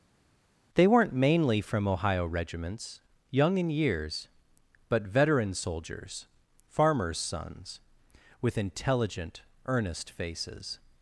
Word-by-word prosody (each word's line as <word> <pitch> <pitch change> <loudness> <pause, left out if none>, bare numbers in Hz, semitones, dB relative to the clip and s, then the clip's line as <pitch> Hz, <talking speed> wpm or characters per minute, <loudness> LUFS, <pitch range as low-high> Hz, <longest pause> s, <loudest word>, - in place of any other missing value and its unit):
They 175 +2 +8
weren't 230 - +6
mainly 135 -4 +4
from 100 +1 -2
Ohio 95 -1 +1
regiments, 85 +3 -7 0.3
young 155 +8 +4
in 170 -2 0
years, 110 - -1 0.6
but 115 -3 0
veteran 130 -3 +3
soldiers 85 -3 -7 0.5
farmers' 130 - +2
sons, - - -7 0.6
with 120 -1 -1
intelligent, 100 -3 -2 0.2
earnest 115 -11 -2
faces. 85 -1 -8
110 Hz, 100 wpm, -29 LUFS, 85-140 Hz, 0.6 s, They